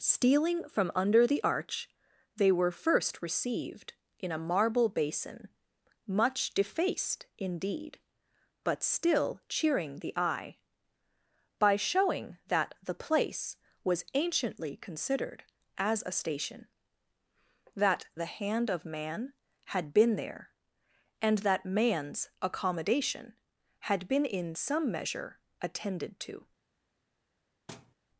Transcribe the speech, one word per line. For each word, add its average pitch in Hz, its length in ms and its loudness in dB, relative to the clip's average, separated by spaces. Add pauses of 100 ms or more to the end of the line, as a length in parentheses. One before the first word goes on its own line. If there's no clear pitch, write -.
Stealing 302 640 2
from 185 280 0
under 208 320 6
the 285 160 0
arch, 151 440 -2 (480)
they 190 160 6
were 180 200 4
first - 500 0
received 190 720 -4 (240)
in 175 140 -4
a 160 60 -2
marble 214 520 2
basin, - 580 -4 (600)
much 214 480 0
defaced - 720 -2 (100)
indeed, 185 640 -4 (640)
but - 180 0
still 190 680 0
cheering 175 500 0
the 165 180 -6
eye, 170 420 -2 (1000)
by 202 160 6
showing 202 600 0 (100)
that 165 340 0
the 175 140 -4
place - 640 -2 (260)
was 180 200 0 (120)
anciently 262 600 -2
considered - 680 -6 (340)
as 208 260 0
a - 80 -6
station, - 540 -6 (1120)
that 196 380 2
the 165 180 -6
hand 220 380 -2
of 175 160 -2
man 160 480 -6 (320)
had 151 260 -2
been 220 240 8
there - 320 -8 (720)
and 214 200 4
that 190 260 2
man's 185 640 0 (100)
accommodation 185 960 -2 (460)
had 185 280 -2
been 269 160 2
in 170 320 -4
some 285 380 -2
measure - 480 -6 (200)
attended 180 600 -6
to. - 260 -12 (1700)